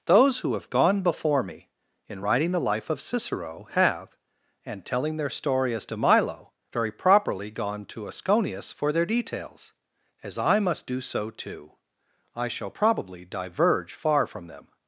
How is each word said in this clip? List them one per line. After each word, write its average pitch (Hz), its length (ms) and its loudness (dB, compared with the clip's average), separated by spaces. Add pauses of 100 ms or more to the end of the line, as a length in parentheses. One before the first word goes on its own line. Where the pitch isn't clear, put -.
Those 240 340 6
who 131 160 0
have 101 140 -6
gone 180 320 4
before 156 420 2
me 85 260 -10 (380)
in 98 140 -8
writing 123 320 2
the 180 100 0
life 107 280 0
of 143 120 -2
Cicero 90 720 -4
have, 98 460 0 (480)
and 104 200 -8
telling 151 320 -2
their 151 120 -2
story 131 460 -2
as 110 120 -6
to 110 100 -6
Milo, 147 560 2 (200)
very 113 180 -2
properly 107 600 2
gone 104 360 -4
to 107 200 -10
Asconius 127 680 0
for 147 200 -2
their 165 120 2
details. 190 680 -6 (500)
As 101 160 -6
I 151 200 2
must 185 280 -2
do 127 140 -2
so 110 300 -4
too, 80 420 -12 (640)
I 120 140 -2
shall 104 220 -6
probably 95 560 0
diverge 92 680 0
far 147 340 2
from 87 240 -8
them. 73 200 -16 (200)